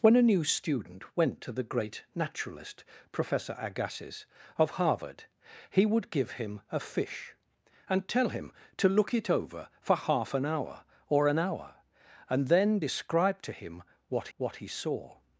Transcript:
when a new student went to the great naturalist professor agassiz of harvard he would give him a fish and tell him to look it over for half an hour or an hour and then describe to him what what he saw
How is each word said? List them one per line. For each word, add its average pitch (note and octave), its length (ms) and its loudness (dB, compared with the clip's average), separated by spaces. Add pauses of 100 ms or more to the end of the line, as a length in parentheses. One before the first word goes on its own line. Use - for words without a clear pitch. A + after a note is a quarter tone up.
when A3+ 140 8
a B3 120 6
new F#3+ 160 4
student - 720 -4
went - 260 2
to - 100 -8
the A#2 180 -4
great G#2+ 360 -4 (100)
naturalist - 680 -8 (280)
professor - 480 -2
agassiz G2 680 -6 (320)
of D#3 140 2
harvard G#2+ 540 -2 (440)
he G3+ 160 6
would G#3+ 240 0
give - 320 -2
him G#2 200 -6 (100)
a D3+ 80 -2
fish - 560 -6 (520)
and F#3+ 200 0
tell A#3+ 220 0
him F#2+ 220 -6 (260)
to F#3+ 120 4
look G3+ 240 4
it A3+ 160 -2
over E2+ 400 -2 (100)
for - 160 2
half C3 380 0
an C3+ 100 0
hour C#3+ 420 -4 (220)
or D3 200 4
an D3 100 2
hour D#3+ 380 -4 (560)
and C3 160 0
then G3+ 320 4
describe F3 680 0
to G#2 100 -10
him F2 300 -12 (240)
what B2 280 -4
what B2 220 -4
he G#2 100 -12
saw A2+ 520 -6 (220)